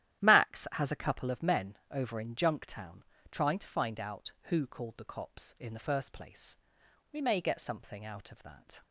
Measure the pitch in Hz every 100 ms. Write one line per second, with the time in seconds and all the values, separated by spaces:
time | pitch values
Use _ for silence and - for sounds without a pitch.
0 | _ _ 202 190 - - - - 143 151
1 | - - 127 127 170 147 95 208 _ 139
2 | 123 113 113 117 165 151 - - 90 92
3 | - _ - - 147 185 - - 120 107
4 | 104 101 - _ - 170 131 - 117 -
5 | 107 - - - - - 120 113 - 139
6 | - - - - - - _ _ - _
7 | _ 302 269 196 170 - - 110 - 101
8 | 107 101 - - - 73 - - _